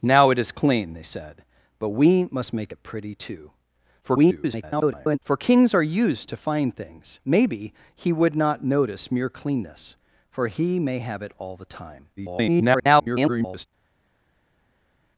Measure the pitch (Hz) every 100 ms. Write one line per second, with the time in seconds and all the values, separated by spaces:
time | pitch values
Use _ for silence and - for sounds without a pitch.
0 | 120 139 139 123 113 - 147 120 85 82
1 | 80 - 76 76 _ _ _ _ 107 107
2 | 151 185 180 131 120 113 104 - - 110
3 | 104 101 - 90 73 _ _ _ _ _
4 | - 131 160 175 143 113 156 151 151 -
5 | 156 143 - 139 - 247 247 196 156 175
6 | 233 113 - 117 - 151 131 - 85 -
7 | - - 127 170 240 113 107 _ _ _
8 | 175 160 170 151 151 143 131 143 123 92
9 | - 123 127 - 147 135 85 - - -
10 | _ _ _ - 120 - 175 180 143 127
11 | 117 101 101 - 95 92 98 - 82 71
12 | 69 - 95 90 117 170 147 127 135 147
13 | 117 120 131 120 110 95 - _ _ _
14 | _ _ _ _ _ _ _ _ _ _
15 | _